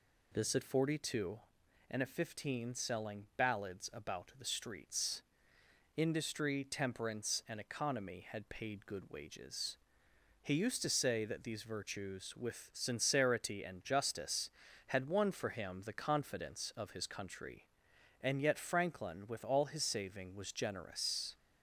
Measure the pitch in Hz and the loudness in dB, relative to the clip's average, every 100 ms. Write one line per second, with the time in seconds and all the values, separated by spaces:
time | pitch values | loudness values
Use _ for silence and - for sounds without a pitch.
0 | _ _ _ 107 107 135 - 135 135 151 | _ _ _ -2 2 0 2 2 4 0
1 | - 113 90 113 - _ _ _ _ 123 | -2 0 0 -4 -12 _ _ _ _ -2
2 | 127 - 165 - 147 123 120 123 - 113 | -2 0 -2 -2 -2 -2 -2 -4 -2 -2
3 | 107 104 101 - 127 110 101 92 - 113 | -2 -8 -8 2 4 4 -2 -6 -10 -6
4 | 107 92 - 131 120 - 123 90 - - | -4 -4 -6 -8 -4 -2 -4 -10 -4 -2
5 | - - _ _ _ - - - _ - | 0 -2 _ _ _ -20 -20 -20 _ 2
6 | 160 160 - - 147 139 139 - 131 120 | 4 4 0 0 2 2 -2 0 0 2
7 | 113 107 - - - 107 - - 147 123 | -2 0 0 0 -2 -8 -6 -2 0 0
8 | 95 90 - 110 - - 110 104 - 101 | -2 -8 -6 -8 -6 -6 -6 -6 -6 -8
9 | - 73 73 - 64 - - - _ _ | -6 -10 -10 -12 -8 -4 -4 -6 _ _
10 | _ - _ _ - 147 233 - - - | _ -20 _ _ 0 4 4 2 2 4
11 | 131 113 107 82 117 110 110 110 - 104 | 4 4 0 -2 -4 -6 -4 -6 -4 -6
12 | 98 95 - - 117 - - - 131 117 | -4 -6 -10 -4 -4 -4 -12 -4 0 4
13 | - 143 127 117 - 101 - 92 - 135 | 6 8 6 4 0 -4 -6 -8 2 4
14 | - - - - - - - - - 131 | 4 -2 -2 -2 -2 -8 -20 -20 2 2
15 | 135 196 202 - 110 120 95 95 107 - | 4 4 4 4 -2 -2 -4 -4 -6 -2
16 | - 151 139 95 76 - - - 107 92 | 4 4 2 -4 -4 -4 -6 -4 -6 -4
17 | - - 95 - 67 58 - _ _ - | -6 -6 -8 -8 -10 -10 -20 _ _ -20
18 | - _ 131 139 147 - - 175 175 - | -20 _ 0 4 4 4 2 4 4 0
19 | 95 82 104 113 107 135 147 156 - 110 | -6 -6 -6 -6 4 4 4 0 0 0
20 | 98 101 92 101 95 - 117 95 - - | -2 -6 -8 -8 -6 -2 -2 -2 -8 -2
21 | - - - - _ _ | -2 -2 -4 -10 _ _